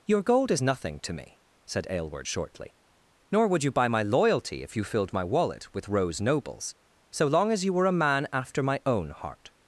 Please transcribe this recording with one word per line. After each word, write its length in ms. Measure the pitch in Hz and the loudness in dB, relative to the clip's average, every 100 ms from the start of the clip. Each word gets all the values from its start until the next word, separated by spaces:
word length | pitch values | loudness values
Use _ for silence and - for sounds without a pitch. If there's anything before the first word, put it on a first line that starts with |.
"Your 160 | - 208 | 2 2
gold 300 | 196 247 269 | 4 2 4
is 100 | 160 | 2
nothing 380 | 131 131 82 73 | 2 0 -4 -8
to 120 | - | -8
me," 260 | 82 - _ _ _ | -8 -10 _ _ _
said 220 | - 104 85 | -6 -6 -2
Aylward 380 | 92 80 73 | -4 -4 -8
shortly, 480 | 67 - 76 - - _ _ _ _ _ _ | -6 -6 -6 -10 -18 _ _ _ _ _ _
"nor 160 | 208 226 | 2 4
would 160 | 180 | 2
you 80 | 139 | 2
buy 160 | 127 123 | 2 2
my 160 | 110 | 2
loyalty 600 | 104 127 226 156 - 69 | 2 4 4 2 -2 -10
if 120 | 69 | -6
you 80 | 110 | -4
filled 300 | 98 110 98 | -2 -2 0
my 100 | 98 | -2
wallet 500 | 90 143 139 - - | 0 0 0 -4 -10
with 160 | 98 95 | -10 -2
rose 300 | 101 90 80 | 0 0 0
nobles, 560 | 104 151 71 57 - - _ _ _ | 0 0 -2 -12 -14 -14 _ _ _
so 160 | - 147 | -2 2
long 240 | 160 214 | 4 2
as 140 | 220 | 0
you 80 | 190 | 0
were 120 | 180 | 2
a 60 | 185 | 2
man 360 | 180 151 139 147 | 2 2 2 0
after 320 | 135 131 - | -4 -4 -2
my 160 | 135 139 | -2 -2
own 240 | - 113 76 | 0 -2 -2
heart. 420 | - 78 - - _ | -8 -12 -12 -20 _